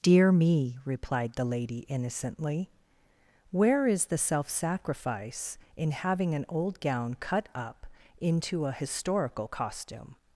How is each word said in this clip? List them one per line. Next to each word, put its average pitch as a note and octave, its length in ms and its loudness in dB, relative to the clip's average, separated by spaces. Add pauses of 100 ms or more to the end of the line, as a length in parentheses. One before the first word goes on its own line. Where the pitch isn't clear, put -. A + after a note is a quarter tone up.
"Dear F#3 280 8
me," D#3+ 520 4
replied B2 500 -4
the B2+ 120 -2
lady A#2+ 360 -4
innocently, D3 880 -6 (800)
"where A#3+ 340 4
is G#3 200 2
the E3 120 -2
self D3 320 0
sacrifice C3 1080 -6 (180)
in D#3 140 0
having F#3 420 0
an C#3+ 160 -2
old F3 300 -2
gown A#2+ 340 -2
cut F#3+ 400 -4
up A#2+ 320 -10 (320)
into E3 480 -2
a C3+ 60 -2
historical C#3 760 -4
costume?" - 680 -10 (200)